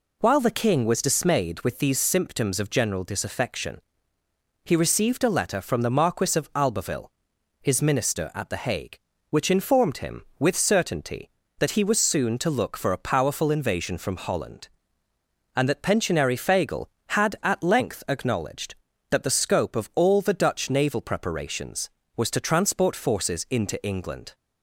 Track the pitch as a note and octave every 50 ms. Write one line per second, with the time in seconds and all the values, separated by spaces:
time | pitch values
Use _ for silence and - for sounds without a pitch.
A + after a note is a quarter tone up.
0 | _ _ _ _ - A3+ C4+ D4 A#3+ A3 - - - A3+ F#3 C3+ A#2 A2 A#2 -
1 | - C3+ - - - F3 E3 A#2+ F2+ E2 E2+ - - B2 - - D3 C#3 C3 -
2 | - - - F#3 E3+ - - - A#2 G2+ F#2 G2 G2+ G2 - C3+ A#2 G#2+ G2 F#2
3 | F#2 - G2+ - - G#2 - - B2+ - - - - - A1+ - _ _ _ _
4 | _ _ _ _ _ _ _ _ _ _ _ _ _ - F3 D#3+ E3 D#3 - -
5 | G#3+ A#3 B3 - - A#3+ F#3 B2 F2+ - - G2 - - C3 A#2+ A#2 A#2+ B2+ C#3+
6 | D#3+ F3 - - F#3+ F3 - D#3+ C#3+ - _ C#3+ C#3+ C3+ G#2 G2 - - D#2 B1+
7 | - - _ _ _ _ _ _ _ _ _ _ - C#3+ C3 - D3 D3+ D3 B2
8 | - - - - D#2+ - - G2 G#2 _ G2 F2+ - B2+ G#2 D#2 B1+ - - _
9 | _ _ _ _ _ _ - D3+ - - F#3 G3 - - C#4 B3+ B3 E3+ A#2+ -
10 | - C2 A#1+ A#1+ - - _ _ C3+ - - - - - G#3+ F#3 E3 - G2 D2+
11 | - - - - - _ _ _ _ _ _ - D3 C#3+ - A3 G3+ F#3+ A#3 -
12 | - - - D#3 B2+ A2+ A2+ B2 - E3+ D3 A#2+ G2 - - - - G#2+ F#2 -
13 | _ - C#3+ C3+ C3 C#3+ C#3 - E3 D3 D3+ D3+ C3+ A#2+ F#2 F2 - - F2+ E2
14 | - G#2 F#2 - - - F#2+ E2 B1+ A#1 A1 - - _ _ _ _ _ _ _
15 | _ _ _ _ _ _ _ _ _ _ _ B2+ C3 C3 D3 _ - F3+ G#3 A3+
16 | - - F#3 D#3 C#3 B2+ B2 B2 - - F#3 G3 D#3+ - E2 B1 - _ _ _
17 | _ - - G#3 G#3 A3 G3+ - - F3+ G3+ - D#3+ F3 G#3 A3 A2 E2 - -
18 | - - C#3 - - B2+ A2 F2 D#2 - - - - - - _ _ _ _ _
19 | _ _ - - - - - - - - G3+ E3 A2+ - - A#2 G#2 - _ D#3
20 | E3+ F#3+ G3+ G3+ F#3+ - G3 - F3 D3 - - - - C3+ C#3 D3 D3 - A2+
21 | - - G2 E2+ - F2+ E2 D2+ D2 D2+ - - D2+ B1 - - - - _ _
22 | _ _ _ - A#2 - - C3 - - D#3+ E3 G3+ - - - F#3 F#3 - -
23 | - C#3 A2 F#2+ - - F2 E2+ - _ C3+ A#2 G#2 - - - - G2+ G2 F#2+
24 | F2 F#2 C#2 B1+ A1+ - - _ _ _ _ _